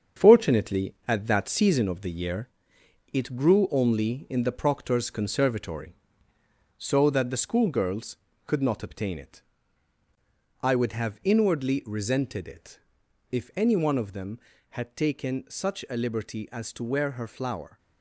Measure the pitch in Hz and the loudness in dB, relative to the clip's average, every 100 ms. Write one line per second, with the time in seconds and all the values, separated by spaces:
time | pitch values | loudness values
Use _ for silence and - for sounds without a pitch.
0 | _ - 196 233 - 113 - 98 95 _ | _ 6 10 10 8 2 2 -2 -2 _
1 | - 110 110 104 - - 208 143 101 90 | -2 -2 2 0 0 2 2 4 0 -2
2 | 98 85 87 92 120 _ _ _ _ _ | -6 -6 -4 -4 -8 _ _ _ _ _
3 | _ 135 123 123 151 196 202 139 123 110 | _ -6 -4 0 4 4 4 2 2 2
4 | 110 127 - 127 120 - 147 139 - 120 | 0 -4 -4 -2 -2 -2 -2 -2 -2 -2
5 | 117 - 101 - 139 110 - 78 73 - | -2 -4 -4 0 0 -2 -8 -10 -12 -20
6 | _ _ _ _ _ _ _ _ - 139 | _ _ _ _ _ _ _ _ 0 4
7 | 147 135 123 127 - 240 214 120 92 101 | 4 2 -2 -4 -2 0 2 0 -2 -4
8 | - - _ _ - 147 135 107 - - | -8 -18 _ _ -4 0 0 -2 -8 -6
9 | 101 80 69 - _ _ _ _ _ _ | -6 -6 -12 -20 _ _ _ _ _ _
10 | _ _ _ _ _ _ 131 127 120 110 | _ _ _ _ _ _ 0 2 0 -2
11 | 113 104 190 220 208 156 131 135 - 107 | -6 -2 0 2 2 0 -2 -4 -4 -6
12 | 101 131 131 101 82 - - - _ _ | -2 -2 -2 -6 -10 -16 -20 -20 _ _
13 | _ _ _ 123 - - 226 202 156 135 | _ _ _ -6 -6 -2 2 2 2 0
14 | 101 95 95 113 _ _ _ - 120 - | -2 -8 -10 -10 _ _ _ -10 -10 -2
15 | 156 139 131 131 - - 190 190 - 120 | -2 -2 -6 -6 -8 -6 -6 -6 -8 -4
16 | 120 110 104 110 104 120 110 - 117 139 | -2 -4 -6 -10 -10 -10 -12 -8 -4 -2
17 | 143 123 113 - 127 95 71 _ _ _ | -2 -6 -12 -8 -6 -6 -10 _ _ _